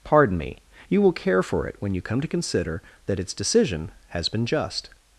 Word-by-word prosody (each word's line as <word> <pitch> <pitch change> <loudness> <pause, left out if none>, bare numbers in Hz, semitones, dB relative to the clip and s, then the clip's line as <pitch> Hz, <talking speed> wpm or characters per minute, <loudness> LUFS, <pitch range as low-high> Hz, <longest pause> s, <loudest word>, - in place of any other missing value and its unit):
"Pardon 150 - +6
me. 80 -3 -7 0.2
You 200 - +4
will 190 -2 +8
care 95 - +2
for - - -2
it - - -9
when 100 -1 -3
you 90 - -3
come 120 +8 -2
to 165 - -3
consider 90 - -2 0.2
that 100 -1 -2
its 95 +3 -4
decision 100 - +2 0.2
has 85 -1 -1
been 115 +5 -1
just. - - -2
100 Hz, 210 wpm, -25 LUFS, -, 0.2 s, will